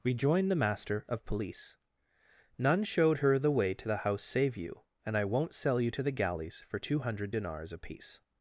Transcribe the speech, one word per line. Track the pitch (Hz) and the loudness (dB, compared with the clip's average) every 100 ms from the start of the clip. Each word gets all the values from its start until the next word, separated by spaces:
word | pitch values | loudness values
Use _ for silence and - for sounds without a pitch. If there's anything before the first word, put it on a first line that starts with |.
Rejoined | 127 120 139 180 190 | 0 2 2 4 2
the | |
Master | 175 107 104 - 104 - | 2 2 0 -2 -4 -2
of | 117 | -6
Police, | - 104 95 - - - _ _ _ _ _ _ _ - | -2 -2 -2 -8 -14 -18 _ _ _ _ _ _ _ 0
"None | 131 180 | 2 2
showed | 214 - 160 147 | 2 4 4 6
her | 139 135 | 4 4
the | 147 | 4
way | 139 95 | 4 2
to | 98 110 | 0 -2
the | 107 | 0
house | 104 101 | 0 -2
save | - 131 139 110 | -2 0 0 -2
you, | 82 - _ _ | -8 -10 _ _
and | - 107 | -2 0
I | |
won't | 101 120 165 | 2 0 0
sell | - 147 123 | -2 0 2
you | 120 | 2
to | 117 | 0
the | 135 | -4
galleys | 127 95 85 80 - - | 0 -2 -2 -6 -10 -8
for | 104 | -8
two | - 147 | -2 -2
hundred | 123 104 101 | -2 -4 -2
dinars | 113 95 78 82 | -2 -4 -6 -8
apiece." | 82 - - - - _ _ | -10 -10 -12 -14 -16 _ _